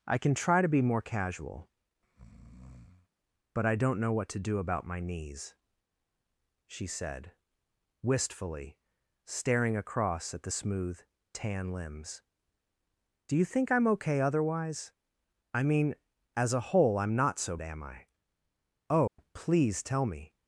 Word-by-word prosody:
I 115 - +2
can 140 +2 +3
try 175 +7 +5
to 180 - +4
be 150 -4 +5
more 120 -3 +2
casual. 95 -6 -6 1.8
But 115 -1 +1
I 110 - +4
don't 130 +1 +1
know 115 0 +1
what 110 -3 -1
to 105 - -6
do 105 +2 -1
about 90 -3 -2
my 90 0 -6
knees," 80 -5 -8 1.1
she - - -8
said - - -7 0.7
wistfully, 95 - -2 0.5
staring 120 -3 +1
across 100 - -2
at - - -11
the - - -7
smooth, 90 -3 -3 0.3
tan 95 -4 -5
limbs. 80 -2 -9 1.0
"Do 145 - +1
you 180 - +6
think 260 +7 0
I'm 245 -2 +6
okay 160 -10 +2
otherwise? 155 +2 0 0.6
I 120 - +1
mean, 150 -1 +3 0.4
as 120 +1 +2
a 130 - +2
whole 145 - +5
I'm 105 +2 0
not 135 +4 +2
so 85 - -2
am 80 -1 -9
I? 65 -3 -14 0.8
Oh, - - +3
please 150 - +2
tell 135 +1 0
me." 80 -7 -8
115 Hz, 140 wpm, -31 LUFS, 90-145 Hz, 1.8 s, you